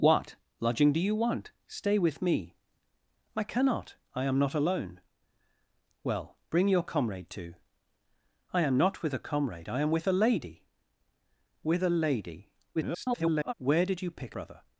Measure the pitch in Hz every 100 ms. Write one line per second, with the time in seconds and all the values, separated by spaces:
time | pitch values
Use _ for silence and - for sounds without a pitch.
0 | 151 143 - - _ _ 117 120 147 147
1 | 190 214 233 131 - _ _ - 202 208
2 | 170 147 180 139 85 _ _ _ _ _
3 | _ _ _ - 208 - 185 139 - -
4 | _ 127 139 135 143 151 156 185 92 87
5 | _ _ _ _ _ _ _ _ _ _
6 | 131 104 80 _ _ 165 196 185 170 156
7 | 117 95 90 - 87 87 _ _ _ _
8 | _ _ _ _ _ 180 151 127 180 190
9 | 160 131 - 147 139 85 85 123 151 160
10 | 190 185 226 202 87 85 _ _ _ _
11 | _ _ _ _ _ _ 156 170 180 170
12 | 160 123 92 80 - _ _ 165 196 254
13 | - 240 170 156 151 240 127 156 180 180
14 | 180 - 120 110 82 80 _